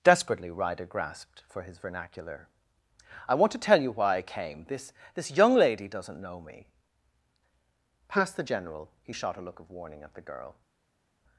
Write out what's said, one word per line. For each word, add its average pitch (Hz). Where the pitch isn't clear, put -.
Desperately 92
Ryder 87
grasped -
for -
his 90
vernacular. 87
"I 123
want 202
to 247
tell 202
you 131
why 101
I 92
came. 82
This -
this -
young 196
lady 117
doesn't 95
know 90
me." -
Past 190
the 160
general 85
he -
shot 98
a 95
look 90
of 85
warning 80
at 73
the 92
girl. 67